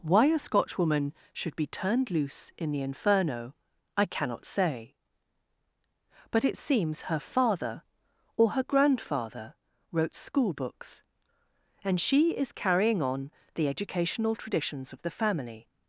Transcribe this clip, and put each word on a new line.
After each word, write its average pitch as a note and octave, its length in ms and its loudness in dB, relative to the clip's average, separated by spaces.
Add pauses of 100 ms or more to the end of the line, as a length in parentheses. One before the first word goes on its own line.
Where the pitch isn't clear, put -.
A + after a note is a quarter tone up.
Why F#3 260 6
a D#4 120 2
Scotchwoman D3+ 720 0 (180)
should - 240 -6
be D3+ 120 -2
turned A3+ 420 -2
loose D3+ 480 -2
in D#3 140 -4
the C#3+ 100 -2
Inferno, C3+ 720 0 (420)
I G3+ 100 4
cannot - 400 -4
say; C3+ 500 -2 (1400)
but A3+ 120 2
it C4+ 140 0
seems E3+ 460 0
her D#3 160 -2
father F#3 640 -2 (540)
or A3 140 6
her C4 120 -2
grandfather D3 920 0 (360)
wrote E3 220 0
school A#3 400 0
books, - 480 -8 (840)
and F#3 160 0
she D#4 360 4
is - 160 -2
carrying G3 500 2
on C3+ 280 -2 (260)
the D#3 120 2
educational G3+ 680 -2
traditions D3+ 580 -4
of - 80 -18
the - 80 -4
family. B2+ 580 -4 (220)